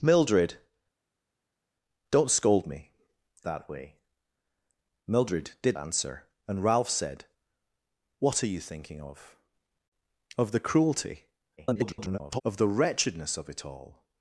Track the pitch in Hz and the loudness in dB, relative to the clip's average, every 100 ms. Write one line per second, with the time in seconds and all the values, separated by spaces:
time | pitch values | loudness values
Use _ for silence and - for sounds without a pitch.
0 | 156 170 143 101 85 - _ _ _ _ | 6 6 6 4 4 -2 _ _ _ _
1 | _ _ _ _ _ _ _ _ _ _ | _ _ _ _ _ _ _ _ _ _
2 | _ 139 139 - 110 101 82 71 - _ | _ 4 4 2 6 4 2 -12 -14 _
3 | _ _ _ _ 85 78 - 71 71 _ | _ _ _ _ -8 -8 -10 -14 -14 _
4 | _ _ _ _ _ _ _ _ _ _ | _ _ _ _ _ _ _ _ _ _
5 | - 117 127 85 76 - 127 71 76 - | -2 0 0 -2 -6 -2 -2 -2 -6 -6
6 | 67 65 _ _ - 98 104 117 120 - | -6 -12 _ _ -8 -2 2 2 0 -4
7 | 73 67 - _ _ _ _ _ _ _ | -6 -10 -20 _ _ _ _ _ _ _
8 | _ _ 139 - 117 90 - 78 76 76 | _ _ 0 0 -2 -4 -8 -14 -14 -14
9 | 71 69 - _ _ _ _ _ _ _ | -14 -16 -20 _ _ _ _ _ _ _
10 | _ _ _ - 113 113 - 156 160 139 | _ _ _ -2 0 0 2 2 2 0
11 | - - _ _ _ - - 120 107 - | -6 -12 _ _ _ -8 -4 -2 -2 -4
12 | 98 95 71 - 113 98 107 104 165 - | -6 -6 -4 -4 -4 0 2 4 0 0
13 | 131 82 76 - 73 71 73 67 67 - | -4 -4 -8 -8 -8 -12 -14 -14 -18 -20
14 | _ _ | _ _